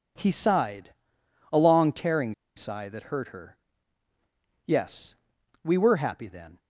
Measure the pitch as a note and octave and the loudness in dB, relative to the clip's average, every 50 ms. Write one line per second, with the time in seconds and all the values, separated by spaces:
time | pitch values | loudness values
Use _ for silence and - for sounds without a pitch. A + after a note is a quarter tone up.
0 | _ _ _ - - G3+ F3 - - A3 G3 E3 B2 G#2+ G2+ G2 F#2 - _ _ | _ _ _ -4 -2 -2 -2 0 0 2 2 2 0 -2 -6 -14 -18 -20 _ _
1 | _ _ _ _ _ _ _ _ _ _ - D3+ D#3 E3 E3 E3 D#3+ D3+ - - | _ _ _ _ _ _ _ _ _ _ 2 6 6 8 6 6 4 2 0 -2
2 | - E3+ D#3+ D#3 C3 A2+ G#2 _ _ _ _ - - - G#2 G#2 G2+ G2+ G2+ A2 | -4 -2 -2 -2 -2 -4 -8 _ _ _ _ -14 -12 -10 -10 -10 -10 -12 -12 -14
3 | - - D3 C#3 A#2+ - - F#2 E2 - _ _ _ _ _ _ _ _ _ _ | -10 -6 -6 -6 -6 -8 -12 -18 -18 -18 _ _ _ _ _ _ _ _ _ _
4 | _ _ _ _ _ _ _ _ _ _ _ _ _ - D#3+ C3 F#2 - - - | _ _ _ _ _ _ _ _ _ _ _ _ _ 0 0 0 0 -4 -12 -16
5 | - - - _ _ _ _ _ _ _ _ _ _ D#3+ F3 F#3 G3 A#3+ A3 C#3+ | -16 -18 -20 _ _ _ _ _ _ _ _ _ _ -2 0 4 4 4 4 4
6 | C#3+ A#2+ F2+ - A#2+ F#2+ F2+ F2 E2+ D#2 E2+ _ _ | 0 -4 -4 -6 -14 -14 -14 -16 -18 -18 -20 _ _